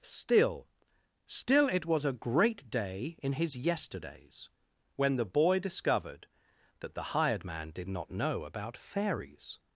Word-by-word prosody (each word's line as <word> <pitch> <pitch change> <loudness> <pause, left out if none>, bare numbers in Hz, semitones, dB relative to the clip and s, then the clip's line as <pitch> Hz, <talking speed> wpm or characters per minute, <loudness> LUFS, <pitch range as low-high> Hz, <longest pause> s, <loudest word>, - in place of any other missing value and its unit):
Still 470 0 +2 0.6
still 280 +1 +4
it 180 -5 0
was 160 -3 +1
a 145 - +2
great 140 - +1
day 115 - -4
in 135 0 -2
his 155 0 -1
Yesterdays 170 +6 -5 0.5
when 140 -1 +2
the 120 - +1
boy 160 - +3
discovered 190 -1 -1 0.5
that - - -10
the - - -6
hired - - +1
man 80 -3 -7
did 90 +3 -9
not 90 -4 -6
know - - -2
about 105 +9 -8
fairies. 185 - -5
140 Hz, 140 wpm, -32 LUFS, -, 0.6 s, still